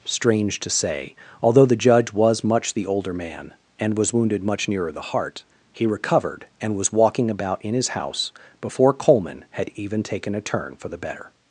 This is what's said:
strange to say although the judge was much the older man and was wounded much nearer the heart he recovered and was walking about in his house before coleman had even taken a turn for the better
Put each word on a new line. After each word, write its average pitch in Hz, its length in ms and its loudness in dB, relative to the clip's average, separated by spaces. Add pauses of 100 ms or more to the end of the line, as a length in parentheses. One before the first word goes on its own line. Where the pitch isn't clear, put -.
strange 107 560 0
to - 100 -10
say 76 460 -4 (280)
although 117 220 8
the 123 100 4
judge 117 360 4
was 110 320 2
much 113 300 0
the 95 140 -4
older 95 260 -4
man 80 400 -10 (260)
and 107 180 0
was 107 160 0
wounded 107 300 2
much 101 240 -2
nearer 92 240 -2
the 76 200 -10
heart - 320 -6 (280)
he - 140 -2
recovered 107 640 0 (120)
and 107 160 -2
was 98 160 -2
walking 113 380 4
about 98 340 -4
in 107 120 -4
his 127 140 -2
house - 420 -6 (300)
before 131 320 4
coleman 113 580 2
had - 240 -6
even 104 260 -4
taken 104 320 -6
a 104 80 -4
turn 73 340 -6
for - 140 -12
the 85 80 -10
better - 340 -10 (180)